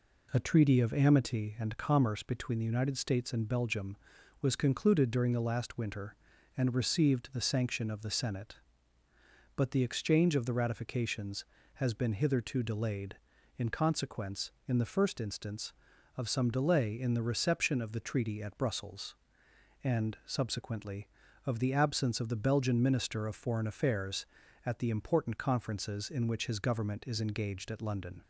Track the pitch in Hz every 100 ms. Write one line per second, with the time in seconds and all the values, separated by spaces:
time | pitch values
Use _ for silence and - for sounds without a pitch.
0 | _ _ _ 120 - 160 143 123 117 143
1 | 139 143 123 113 107 107 110 - - 147
2 | 117 104 - 120 - 113 113 117 135 131
3 | - 127 - 117 107 123 120 104 95 101
4 | - - - _ 139 - 143 131 208 185
5 | 127 123 123 120 117 120 117 - 110 101
6 | 101 - _ _ _ - 127 123 117 -
7 | 151 127 - 127 - 131 123 - 110 107
8 | 107 - 117 98 107 - _ _ _ _
9 | _ _ _ - _ - 135 135 123 -
10 | - 160 175 143 120 120 120 113 117 123
11 | 113 - 101 101 - _ _ - 131 110
12 | 120 104 143 131 - 127 113 107 113 101
13 | 98 - _ _ _ - 120 - 160 156
14 | - - 98 98 - _ - 123 113 -
15 | 196 - 107 - 104 107 - _ _ _
16 | _ - 117 - 123 123 143 170 110 113
17 | 127 117 113 113 - 165 - 131 113 110
18 | - 135 110 104 104 - 123 - 95 95
19 | - - _ _ _ _ _ _ 135 117
20 | 110 104 - - 127 - - 110 101 98
21 | - _ - _ - 113 131 139 147 -
22 | 131 - 113 113 135 143 127 120 131 131
23 | - 110 107 - - 113 110 - 143 104
24 | 95 98 - - - _ - 117 117 110
25 | - 165 123 110 - 123 - 104 - 104
26 | - 143 117 113 - 107 127 113 104 104
27 | - 110 107 104 101 95 - 110 107 101
28 | 90 92